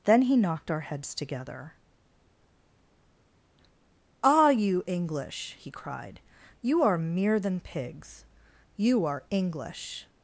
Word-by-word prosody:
Then 225 +5 +8
he 260 +1 +4
knocked 170 -7 0
our 155 - -1
heads 145 -2 -8
together. 145 +2 -9 2.5
'"Ah, 300 +3 +8
you 205 -9 +3
English!" 175 -5 -5
he - - -14
cried. - - -11 0.4
"You 300 +8 +3
are 210 - +4
mere 185 +7 +1
than 195 -3 -2
pigs. - - -11 0.5
You 225 -2 +3
are 145 -2 -4
English. 180 -8 -5
185 Hz, 110 wpm, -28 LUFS, 160-225 Hz, 2.5 s, Then